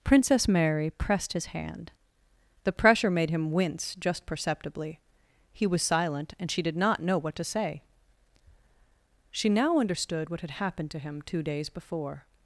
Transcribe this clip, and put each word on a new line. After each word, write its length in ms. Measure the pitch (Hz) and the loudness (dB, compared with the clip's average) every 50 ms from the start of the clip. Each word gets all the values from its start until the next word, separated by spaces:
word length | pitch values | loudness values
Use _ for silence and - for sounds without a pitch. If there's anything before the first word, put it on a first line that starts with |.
| _ | _
Princess 440 | - 269 277 254 - 277 240 - | 6 6 6 8 6 4 4 4
Mary 420 | - 190 175 165 156 156 156 151 160 | 4 4 4 4 4 2 0 -2 -4
pressed 440 | - - - - 202 190 - - - | -4 -4 0 0 0 0 0 -6 -6
his 140 | 175 - | -6 -6
hand. 440 | - - 165 156 160 - - 170 - _ _ _ _ _ _ _ _ _ _ _ _ _ _ _ | -6 -8 -8 -8 -8 -10 -12 -14 -16 _ _ _ _ _ _ _ _ _ _ _ _ _ _ _
The 80 | 190 | -4
pressure 380 | 180 - - 220 226 - - 202 | -2 6 6 6 8 8 4 2
made 200 | 180 170 165 156 | 2 2 2 2
him 220 | 165 165 156 156 | 0 -2 0 0
wince 440 | 156 180 185 160 - 165 - - - 185 | 2 2 2 0 -2 -6 -8 -10 -10 -4
just 260 | - 175 170 - _ | -4 -4 -4 -4 _
perceptibly. 760 | - 160 156 - 175 151 - - 147 - - 156 156 160 _ _ _ _ _ _ _ _ _ _ _ _ | -10 -8 -4 -4 -4 -4 -4 -6 -10 -8 -8 -10 -10 -10 _ _ _ _ _ _ _ _ _ _ _ _
He 120 | - 214 | -2 0
was 160 | 196 175 165 | 0 2 0
silent, 520 | - - 170 165 175 165 143 143 151 - - - | 2 2 2 2 2 0 -2 -4 -6 -8 -8 -8
and 120 | 180 165 | -6 -4
she 100 | - - | -4 -2
did 140 | 160 165 156 | -2 -2 0
not 260 | 170 190 220 214 - | 2 0 0 0 0
know 160 | 160 180 190 | 0 0 0
what 180 | 165 143 156 - | 0 -2 -4 -6
to 80 | - 165 | -6 -8
say. 400 | - - 214 214 160 151 143 _ _ _ _ _ _ _ _ _ _ _ _ _ - - _ _ _ _ _ - _ _ _ _ _ _ _ _ _ | -4 -2 -2 -2 -2 -6 -8 _ _ _ _ _ _ _ _ _ _ _ _ _ -20 -20 _ _ _ _ _ -20 _ _ _ _ _ _ _ _ _
She 180 | - - - 214 | -8 0 2 2
now 300 | 202 214 262 320 349 302 | 4 4 2 4 4 2
understood 500 | 240 190 175 - - - 170 160 156 160 | 2 2 -2 -4 -4 -4 -4 -4 -4 -6
what 120 | 170 165 | -6 -8
had 100 | - 151 | -8 -10
happened 400 | 139 - 202 185 - - 156 151 | -6 -4 -6 -4 -4 -6 -8 -8
to 80 | - 156 | -8 -10
him 220 | 135 151 147 147 | -10 -8 -10 -10
two 200 | - - - 165 | -8 -6 -4 -4
days 280 | 151 151 147 147 151 - | -2 -2 -4 -4 -6 -8
before. 560 | _ 170 - - 175 160 147 139 147 143 - _ _ _ _ | _ -14 -10 -8 -6 -6 -6 -6 -8 -12 -16 _ _ _ _